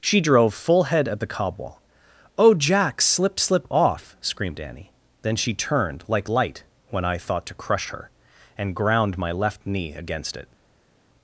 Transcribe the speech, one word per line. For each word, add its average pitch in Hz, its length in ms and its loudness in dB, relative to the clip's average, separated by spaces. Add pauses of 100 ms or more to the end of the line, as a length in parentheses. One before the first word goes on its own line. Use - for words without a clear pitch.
She - 180 2
drove 123 360 6
full 170 300 4
head 151 220 0
at 104 120 -4
the 104 80 -6
cobwall - 560 -6 (540)
'Oh, 220 180 8
Jack, 165 460 0
slip - 380 0
slip - 300 0
off,' 131 500 0
screamed 87 400 -6
Annie 71 320 -12 (300)
then 110 140 -2
she 110 180 -2
turned 95 540 -2
like 107 240 -2
light, 120 340 -2 (280)
when 92 120 -2
I 90 140 0
thought - 300 -4
to 90 60 -14
crush - 360 -4
her, - 200 -14 (480)
and 101 160 -4
ground 104 440 2
my 85 160 -2
left 101 320 -4
knee 92 280 -4
against 80 440 -8
it. - 100 -14 (760)